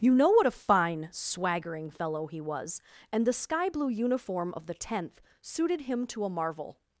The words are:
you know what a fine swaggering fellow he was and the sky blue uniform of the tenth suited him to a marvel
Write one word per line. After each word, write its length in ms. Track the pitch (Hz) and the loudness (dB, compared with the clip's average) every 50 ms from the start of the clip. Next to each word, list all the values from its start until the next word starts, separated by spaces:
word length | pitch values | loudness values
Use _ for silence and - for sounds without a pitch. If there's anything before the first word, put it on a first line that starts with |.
| 214 | 6
you 120 | 254 254 | 6 6
know 160 | 254 277 359 | 8 8 8
what 160 | 427 466 381 | 8 8 6
a 40 | 247 | 6
fine 580 | - - - - 202 185 170 170 170 156 156 175 | 0 0 2 4 4 4 4 2 -2 -4 -8 -10
swaggering 800 | - - - - - 180 180 180 170 170 160 170 165 156 156 156 | -10 -10 -8 -8 -6 -2 0 0 0 -2 -4 -6 -8 -8 -8 -10
fellow 340 | - - 170 156 156 151 156 | -6 -4 -4 -4 -2 -4 -6
he 160 | 147 165 160 | -6 -8 -8
was 400 | 151 151 151 135 - 170 - - _ _ - - - _ | -6 -6 -6 -6 -6 -8 -10 -12 _ _ -20 -20 -12 _
and 120 | - 220 226 | -2 2 2
the 80 | 233 | 2
sky 380 | 247 - - - 311 320 359 381 | 0 0 -4 -4 -2 -2 -2 -2
blue 200 | - 294 294 269 | -2 -2 -2 -2
uniform 600 | 233 208 233 247 247 262 - - 185 180 175 180 - | 0 0 0 0 0 -2 -2 -4 -4 -4 -4 -4 -6
of 100 | - 160 | -8 -10
the 80 | 165 170 | -10 -10
tenth 480 | _ - - 226 202 170 147 _ _ _ _ _ _ _ | _ -6 -6 -4 -4 -4 -6 _ _ _ _ _ _ _
suited 380 | - - - 330 339 359 320 | -10 -4 -2 0 0 -2 -4
him 260 | 269 254 254 240 247 | -2 -4 -4 -4 -4
to 180 | 240 - 226 202 | -6 -6 -6 -4
a 40 | 196 | -4
marvel 500 | 180 165 160 165 156 160 147 - - _ _ _ _ _ | -2 -2 -4 -4 -4 -6 -12 -12 -12 _ _ _ _ _